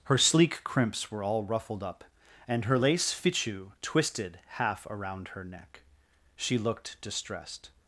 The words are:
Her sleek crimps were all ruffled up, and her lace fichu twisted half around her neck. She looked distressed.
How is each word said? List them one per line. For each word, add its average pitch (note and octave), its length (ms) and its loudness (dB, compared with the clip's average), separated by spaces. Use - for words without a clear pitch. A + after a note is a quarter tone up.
Her C3+ 120 6
sleek - 460 6
crimps - 480 -2
were G#2+ 120 -4
all G#2+ 200 0
ruffled G#2+ 400 -2
up, F#2 200 -10
and A#2+ 180 0
her B2+ 140 6
lace C#3+ 360 4
fichu G2 580 -2
twisted G2+ 580 -2
half A2 360 -2
around F#2+ 420 -8
her F#2+ 140 -12
neck. F2+ 380 -16
She - 200 -2
looked A2 440 -4
distressed. - 720 -10